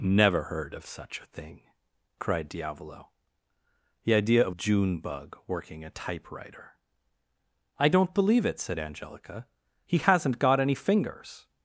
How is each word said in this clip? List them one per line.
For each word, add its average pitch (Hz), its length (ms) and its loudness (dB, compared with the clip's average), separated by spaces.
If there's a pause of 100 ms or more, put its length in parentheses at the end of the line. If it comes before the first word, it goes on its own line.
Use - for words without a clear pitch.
"Never 95 420 4
heard 80 280 -6
of - 100 -12
such - 380 -14
a - 60 -20
thing," - 340 -16 (560)
cried 82 320 -4
Diavolo. 78 600 -10 (920)
"The 113 120 4
idea 110 300 4
of 90 100 -6
June 95 480 2
bug 73 460 -10
working 87 380 -8
a 78 80 -12
typewriter." - 880 -12 (960)
"I 143 100 2
don't 180 240 2
believe 202 360 2
it," - 120 -2
said 82 200 -6
Angelica, 78 680 -12 (400)
"he 165 140 0
hasn't 156 400 2
got 135 200 4
any 135 140 0
fingers." - 720 -2 (180)